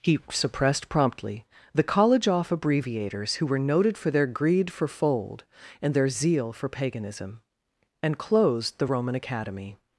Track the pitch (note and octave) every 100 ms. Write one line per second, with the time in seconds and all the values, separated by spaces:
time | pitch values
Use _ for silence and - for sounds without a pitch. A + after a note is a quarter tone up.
0 | - D3+ - - - - C3+ C#3+ - D#3+
1 | C3 - G#2+ G#2 _ - - - - G3+
2 | A3 B3+ G#3+ F3+ F3 E3 D3+ C#3+ B2 A2+
3 | G2+ G2+ G#2 - D3+ C3+ C#3 D3+ G#3+ G#3+
4 | D#3+ C#3+ C#3 A2+ D3+ F#3 F3 - D#3 -
5 | D3+ B2 G2+ G#2 _ - - - C#3+ C#3
6 | C3+ A2 D#3 D#3 A2+ A2+ C3+ - C3 A#2
7 | G2+ G#2 F#2+ A2 _ _ _ _ _ _
8 | D#3 D#3 - G#3+ F#3+ A#2 A2+ - C3+ C3
9 | B2 B2+ - A#2 G#2+ G2 G2 G#2+ _